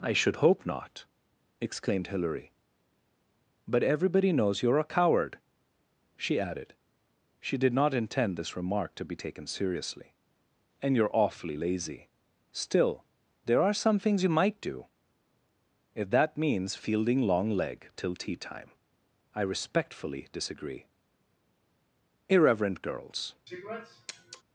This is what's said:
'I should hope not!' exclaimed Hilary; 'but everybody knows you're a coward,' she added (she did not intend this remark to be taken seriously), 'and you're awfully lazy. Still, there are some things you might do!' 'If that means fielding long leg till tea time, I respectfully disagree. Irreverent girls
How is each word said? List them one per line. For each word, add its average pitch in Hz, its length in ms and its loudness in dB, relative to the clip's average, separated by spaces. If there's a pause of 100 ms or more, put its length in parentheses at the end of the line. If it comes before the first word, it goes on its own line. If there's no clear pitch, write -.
'I 113 100 -2
should - 240 2
hope 170 280 4
not!' - 400 -8 (540)
exclaimed 98 480 -4
Hilary; 85 440 -4 (1160)
'but 120 160 2
everybody 175 500 2
knows 104 300 2
you're 127 160 4
a 156 40 -2
coward,' 127 540 2 (800)
she 143 220 -2
added 85 340 -6 (640)
(she - 160 -4
did 127 180 2
not 139 200 2
intend 113 420 0
this 85 200 -8
remark 92 400 -2
to 90 100 -6
be 85 100 -6
taken 78 300 -10
seriously), - 720 -6 (680)
'and 135 140 0
you're 110 200 2
awfully 95 400 2
lazy. 82 600 -4 (420)
Still, - 540 0 (400)
there 120 160 4
are 202 120 2
some 214 240 2
things 202 240 2
you 185 80 2
might 175 300 2
do!' - 260 -8 (1080)
'If 101 160 -4
that 139 280 2
means 107 360 0
fielding 117 480 0
long 101 300 2
leg 78 440 -4
till 90 200 -4
tea 90 200 -8
time, - 360 -14 (640)
I 107 60 -2
respectfully 92 920 -4
disagree. 73 560 -10 (1400)
Irreverent 117 540 4
girls - 540 -8 (1200)